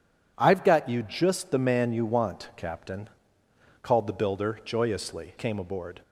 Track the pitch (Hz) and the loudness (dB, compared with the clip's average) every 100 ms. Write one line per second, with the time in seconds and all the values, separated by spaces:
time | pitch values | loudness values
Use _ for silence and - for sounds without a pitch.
0 | _ _ _ - 127 190 190 156 - 120 | _ _ _ 2 4 6 6 4 4 -4
1 | 107 - 175 185 - 131 131 123 120 113 | -4 0 0 0 -2 0 2 2 2 0
2 | 113 120 107 85 - - 85 82 - 95 | 0 0 0 -4 -16 -10 -8 -8 -10 -12
3 | 110 _ _ _ _ _ _ _ - 117 | -12 _ _ _ _ _ _ _ 2 2
4 | 104 95 104 98 104 110 - 113 117 92 | 2 -2 -2 0 -4 -4 -6 -2 0 -2
5 | - 85 82 - 120 101 90 95 87 87 | -6 -12 -14 -8 -6 -6 -6 -8 -8 -16
6 | _ | _